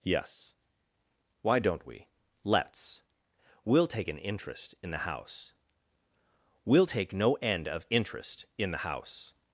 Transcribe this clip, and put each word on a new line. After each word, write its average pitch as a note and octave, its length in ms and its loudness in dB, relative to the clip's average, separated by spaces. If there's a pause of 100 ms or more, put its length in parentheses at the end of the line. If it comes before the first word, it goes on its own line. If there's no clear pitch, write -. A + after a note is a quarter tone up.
"Yes, - 520 -2 (880)
why G#2+ 160 4
don't F#2 260 0
we? A#1 220 -16 (360)
Let's! - 600 0 (600)
We'll D3 220 4
take A2 220 -4
an D#2 100 -6
interest F#2+ 640 -8
in F2+ 80 -8
the - 160 -4
house. - 480 -8 (1120)
We'll E3 220 8
take G2+ 260 -4
no A2 300 4
end F2+ 260 0
of D#2+ 220 -6
interest - 560 -2 (120)
in G2 140 -2
the E2 160 -4
house! - 460 -10 (200)